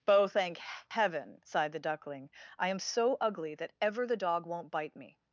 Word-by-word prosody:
Oh, 200 -1 +9
thank 190 -4 +1 0.3
Heaven!" 195 -10 0
sighed 150 0 0
the 160 - -5
duckling," 145 -3 -5 0.3
I 180 - +2
am 190 0 -1
so 235 +7 +3
ugly 170 -9 -1
that 165 - -7
ever 215 +4 +2
the 240 - +2
dog 170 -5 0
won't 170 -3 -7
bite 155 -2 -3
me! - - -18
170 Hz, 190 wpm, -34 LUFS, 155-210 Hz, 0.3 s, Oh